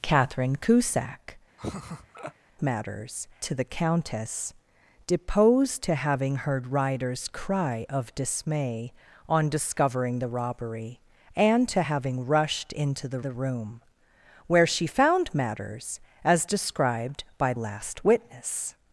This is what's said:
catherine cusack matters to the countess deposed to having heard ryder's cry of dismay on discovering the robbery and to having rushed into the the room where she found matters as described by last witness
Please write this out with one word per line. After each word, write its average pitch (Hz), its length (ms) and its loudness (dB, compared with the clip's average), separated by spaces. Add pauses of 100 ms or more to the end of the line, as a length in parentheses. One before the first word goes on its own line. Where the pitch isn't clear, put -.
catherine 135 540 2
cusack - 800 0 (1200)
matters 107 640 -4 (140)
to - 120 -4
the 127 100 -2
countess 160 880 -2 (540)
deposed 220 760 4
to - 120 0
having 135 420 0
heard 131 360 -2
ryder's 131 560 -2
cry 151 600 -2
of 135 260 -4
dismay 131 760 -4 (360)
on 156 200 2
discovering 127 680 0
the 123 100 -2
robbery 120 720 -6 (340)
and 226 360 4
to 185 120 2
having 135 460 -2
rushed 151 460 0
into 143 360 -2
the 123 140 -6
the 127 140 -6
room 120 500 -4 (680)
where 170 180 8
she - 200 -2
found 320 480 4
matters 110 680 -4 (240)
as 170 200 4
described 131 800 -2 (140)
by 127 160 2
last 107 500 -8
witness - 680 0 (180)